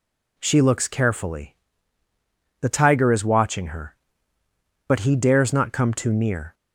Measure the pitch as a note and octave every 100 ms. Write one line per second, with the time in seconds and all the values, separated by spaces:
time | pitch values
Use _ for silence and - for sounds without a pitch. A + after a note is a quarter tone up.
0 | _ _ _ _ - D3+ C3 B2 - -
1 | B2 A2 F2+ D#2+ C#2+ _ _ _ _ _
2 | _ _ _ _ _ _ B2+ - D3 C#3+
3 | C3 A2+ G#2+ A2 G#2+ - E2+ D#2+ D2+ _
4 | _ _ _ _ _ _ _ _ _ B2+
5 | A2+ C#3 B2+ C3+ B2+ C#3 A#2+ - A#2+ A2+
6 | A#2+ G#2+ A2+ G#2+ D#2+ _ _